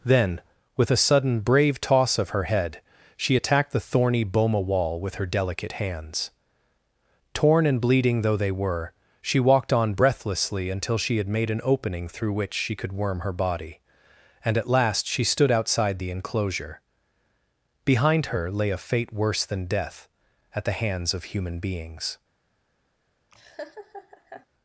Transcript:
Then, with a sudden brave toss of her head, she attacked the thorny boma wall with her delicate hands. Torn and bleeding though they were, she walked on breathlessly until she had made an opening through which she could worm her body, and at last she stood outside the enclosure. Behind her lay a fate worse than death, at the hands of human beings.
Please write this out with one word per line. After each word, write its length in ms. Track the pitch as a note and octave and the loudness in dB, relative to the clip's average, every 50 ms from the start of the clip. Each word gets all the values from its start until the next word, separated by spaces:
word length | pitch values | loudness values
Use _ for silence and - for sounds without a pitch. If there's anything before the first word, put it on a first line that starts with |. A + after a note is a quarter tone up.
| _ | _
Then, 380 | A#2+ C3 B2+ G#2+ F#2 F2 - _ _ _ _ _ _ _ | 4 4 4 4 2 -2 -6 _ _ _ _ _ _ _
with 140 | - A#2+ - | 0 2 2
a 60 | C3+ | 2
sudden 440 | A2 - - D3 C#3+ C3 C3+ A#2+ A2+ | 2 4 4 2 2 4 2 0 0
brave 400 | G#2 A#2+ B2 C#3+ D3 D3 C3+ - | 2 2 4 4 4 2 0 -2
toss 380 | - - C3+ C3 C3 B2 - - | 0 2 4 4 4 2 0 -2
of 120 | G2 - | -2 -2
her 140 | - G2+ F2+ | -2 -4 -2
head, 360 | D#2+ A2 G2+ F2 E2 D2+ - _ _ _ _ _ _ _ | 0 0 0 0 -2 -6 -12 _ _ _ _ _ _ _
she 200 | - - - C3 | -8 -2 2 2
attacked 380 | A#2+ - - C#3+ C#3 C#3+ _ | 2 4 4 2 2 2 _
the 80 | - A2 | -2 -4
thorny 420 | - - - B2+ B2 B2 A#2+ A#2+ A2 | -2 0 2 2 2 4 2 0 0
boma 360 | F#2+ F2+ A2+ A2 A2+ A2 G#2 | 2 2 2 2 4 2 0
wall 400 | F#2 F#2+ F#2+ F#2 F2 D#2+ E2+ E2+ | 0 0 0 0 0 0 -2 -4
with 160 | F#2 F#2+ - | -6 -6 -4
her 100 | - G2 | -6 -6
delicate 480 | F2+ - G2+ F#2+ F2+ F2 - - - - | -2 -2 -2 -2 -2 -4 -6 -8 -10 -6
hands. 560 | - G#2 F#2+ F2+ D#2+ D#2 D#2 D#2+ - - - _ _ _ _ _ _ _ _ _ _ _ _ _ _ _ _ _ _ _ _ _ | -6 -6 -6 -6 -8 -10 -8 -8 -8 -8 -8 _ _ _ _ _ _ _ _ _ _ _ _ _ _ _ _ _ _ _ _ _
Torn 320 | - - D3+ D#3 E3 D#3+ | 2 4 6 6 6 4
and 140 | D3 C3+ A#2+ | 2 2 2
bleeding 420 | A#2 A#2+ C3 C3 B2 B2 A#2 A#2 | 4 4 4 4 4 2 2 2
though 140 | G#2 A2 G#2+ | 2 0 0
they 160 | G2 G2+ G2 | 0 0 -2
were, 400 | F#2+ F#2+ G2 F#2+ F2 E2+ E2 - _ _ _ _ _ _ | -2 -2 -2 -2 -2 -4 -6 -10 _ _ _ _ _ _
she 200 | - - - C#3 | -8 -2 0 2
walked 320 | A#2+ B2+ C3+ C3+ - - | 6 6 4 4 4 2
on 220 | C3+ A#2 A2+ G#2+ G2+ | 2 2 2 0 2
breathlessly 760 | F#2 B2+ C3+ B2+ - - G#2+ F#2+ - - - G#2 F#2+ F#2 F#2 | 4 4 4 4 0 -6 -6 -4 -4 -4 -4 -4 -4 -4 -4
until 280 | F#2 G2 - - A#2 G#2+ | -4 -4 -2 -2 -2 -2
she 180 | - - A#2+ G#2+ | -2 -2 -2 -2
had 100 | G2+ G2 | 0 -2
made 220 | G#2 A2+ A2+ G#2+ | -2 -2 0 -2
an 100 | G#2+ A2+ - | -2 -2 2
opening 440 | C3 C3+ C3 - G#2 F2+ F2 F2 E2+ | 0 0 2 0 -4 -4 -4 -6 -8
through 240 | - - A2+ G#2+ | -6 -4 -4 -2
which 220 | G2+ G#2 G2+ - - | -2 -2 -4 -4 -4
she 220 | - - - G#2+ | -6 -6 -6 -6
could 160 | - - F#2+ | -6 -6 -8
worm 280 | F#2+ G2 G#2 G2+ F#2+ F2+ | -4 -4 -2 -2 -2 -2
her 120 | F2+ G2+ | -4 -4
body, 480 | F2+ F2 F#2 F#2 F2 D#2+ D#2 E2 E2+ _ _ _ _ _ _ _ - _ _ _ _ _ - | -2 -2 -2 -2 -2 -4 -6 -12 -14 _ _ _ _ _ _ _ -20 _ _ _ _ _ -2
and 120 | A#2 G#2+ | 0 0
at 140 | A2+ - - | 0 0 2
last 360 | B2 B2+ A#2+ A2 G#2 - - | 2 4 4 2 0 -2 -4
she 180 | - - - A#2+ | -4 -2 -2 0
stood 260 | - - - D3 C3 | -2 2 2 4 4
outside 480 | A#2+ A2+ A2 - - - A2 G2+ G2 F2+ | 4 2 2 0 0 0 0 0 -2 -4
the 140 | F#2 F2+ | -4 -6
enclosure. 680 | F2+ F#2 - - - A2+ G#2 G2 F#2 - D2 D#2 D#2+ - _ _ _ _ _ _ _ _ _ _ _ _ _ _ _ _ _ _ _ _ _ | -6 -6 -6 -4 -2 0 0 0 -2 -4 -8 -10 -14 -18 _ _ _ _ _ _ _ _ _ _ _ _ _ _ _ _ _ _ _ _ _
Behind 420 | - C3+ A2+ C3 D#3 D#3+ D#3+ C#3+ | 2 2 4 4 4 2 2 0
her 240 | - - F2+ E2+ F2+ | 0 -2 -4 -2 -2
lay 200 | G2 G#2 G#2+ G#2 | -2 -2 0 0
a 80 | F#2 F2 | -2 -4
fate 340 | - - B2+ A#2+ A#2+ - | -4 -2 -2 -2 -2 -4
worse 320 | A2 G2+ G#2+ G#2+ G#2 - - | -4 -2 0 0 0 -2 -4
than 220 | - G#2 F#2+ F#2 | -4 -4 -6 -4
death, 420 | F2 G#2 G2+ E2 D2 - - - _ _ _ _ _ _ _ _ _ - | -2 -2 -2 -2 -4 -10 -18 -20 _ _ _ _ _ _ _ _ _ -8
at 120 | G#2+ - | -4 -4
the 80 | G#2+ | -4
hands 420 | F#2+ - A#2+ G#2+ F#2+ F2+ F2 F2 - | -4 -2 -2 -2 -2 -2 -4 -4 -6
of 100 | F2+ - | -6 -8
human 340 | - - G2+ F2+ F2 E2+ E2+ | -6 -6 -6 -4 -4 -6 -6
beings. 600 | F#2 G2 F#2 E2+ D#2+ D#2+ D#2+ D#2 - - - _ _ _ _ _ _ _ _ _ _ _ _ _ _ _ _ _ _ _ _ _ _ _ _ _ _ - _ - D#4 D4+ _ G#4+ G4+ _ - G4 - _ - _ _ _ - - _ _ _ _ | -6 -6 -6 -6 -8 -12 -12 -10 -10 -10 -10 _ _ _ _ _ _ _ _ _ _ _ _ _ _ _ _ _ _ _ _ _ _ _ _ _ _ -20 _ -14 -14 -14 _ -18 -18 _ -18 -20 -18 _ -20 _ _ _ -20 -20 _ _ _ _